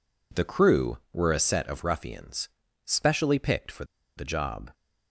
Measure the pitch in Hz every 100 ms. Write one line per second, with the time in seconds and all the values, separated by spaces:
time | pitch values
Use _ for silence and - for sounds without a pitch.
0 | _ _ _ - 85 - 196 73 62 58
1 | _ - 85 76 - 92 - 71 82 85
2 | 64 52 - - - _ _ _ - -
3 | 147 151 147 143 - 104 - - - _
4 | _ - 71 80 69 52 53 - _ _
5 | _